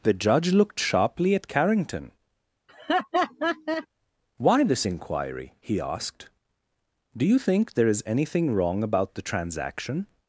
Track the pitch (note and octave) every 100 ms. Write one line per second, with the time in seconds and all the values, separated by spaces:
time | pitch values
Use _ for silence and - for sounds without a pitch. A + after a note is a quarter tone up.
0 | A2 F#2+ G#2 C3+ F3 F#3+ G#3 - - F#2
1 | G#2 - F3+ G3 - C#3+ F3 A3 D3+ D#2+
2 | C2 _ _ _ _ _ _ - - F4+
3 | - F4 E4+ - D#4+ D#4+ - D#4+ - _
4 | _ _ _ _ C3 B3+ B3 B2 G2+ E2+
5 | - D2+ C#2 C2 C2 _ - G2 C#2 D#2+
6 | - _ - _ _ _ _ _ _ _
7 | _ A2 D#3+ B3+ - F#3+ A3+ - A2+ G#2
8 | - A#2 D3+ F3 E3 G#2 F2 G2 A2 G2
9 | G2 - - G2+ E2+ D#2+ C2+ - - D3
10 | G3+ _